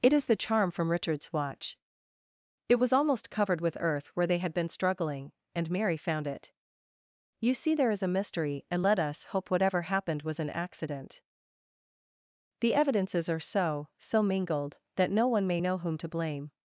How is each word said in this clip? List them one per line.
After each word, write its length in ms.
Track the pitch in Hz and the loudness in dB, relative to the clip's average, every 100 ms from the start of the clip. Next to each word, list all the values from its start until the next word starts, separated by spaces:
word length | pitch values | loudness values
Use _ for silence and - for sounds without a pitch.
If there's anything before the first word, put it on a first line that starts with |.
It 120 | 262 | 6
is 120 | 294 | 4
the 100 | - | 4
charm 360 | 226 - 220 185 | 0 2 2 2
from 180 | - 165 | 0 0
Richard's 420 | 170 - 151 - | 0 0 -4 -2
watch. 460 | 156 143 - - - _ _ _ _ _ _ _ _ - | -4 -4 -6 -8 -8 _ _ _ _ _ _ _ _ 2
It 100 | 240 | 4
was 160 | 240 | 6
almost 360 | 262 302 247 - | 4 4 0 -2
covered 320 | - 202 165 | -2 0 2
with 160 | 165 - | 0 0
earth 280 | 170 147 - | 0 0 -4
where 100 | - | -2
they 140 | 175 175 | 0 0
had 140 | 180 | 0
been 160 | 175 165 | -2 -4
struggling, 600 | - 185 190 160 139 139 _ _ | 0 -2 0 -2 -4 -10 _ _
and 160 | 170 160 | -6 -2
Mary 280 | 185 214 160 | 0 0 0
found 280 | - 156 | -2 -2
it. 260 | 143 - - _ _ _ _ _ _ _ _ _ | -2 -6 -12 _ _ _ _ _ _ _ _ _
You 140 | 226 | 0
see 220 | 254 311 | 0 0
there 160 | 311 247 | 2 2
is 100 | 202 | 2
a 60 | 185 | 0
mystery 580 | 185 208 - 151 143 _ | 0 -2 -2 -2 -4 _
and 120 | 180 | 0
let 180 | 190 208 | 2 2
us 260 | 151 147 | 0 -6
hope 260 | - 196 - | -6 -6 -2
whatever 320 | 180 190 185 | 2 2 0
happened 400 | 170 196 - 151 | -2 -2 -2 -4
was 160 | 156 156 | -4 -4
an 100 | 151 | -4
accident. 720 | - 175 - 151 143 - - _ _ _ _ _ _ _ _ _ _ _ _ _ _ | -4 -8 -6 -6 -6 -10 -18 _ _ _ _ _ _ _ _ _ _ _ _ _ _
The 140 | 240 | 0
evidences 540 | 269 294 220 190 175 165 | 2 2 0 0 -2 -2
are 100 | 160 | -4
so 500 | - 202 175 147 147 _ | -2 -2 0 -2 -8 _
so 240 | - 220 | -2 0
mingled, 560 | 208 190 180 151 143 - _ | 2 0 0 -2 -4 -10 _
that 160 | - 185 | -2 0
no 160 | 202 247 | 2 2
one 200 | 220 190 | 2 0
may 140 | 175 | 0
know 200 | 180 185 | 0 -2
whom 180 | 170 160 | -2 -4
to 120 | 160 | -4
blame." 420 | 165 160 143 147 _ _ | -4 -4 -4 -10 _ _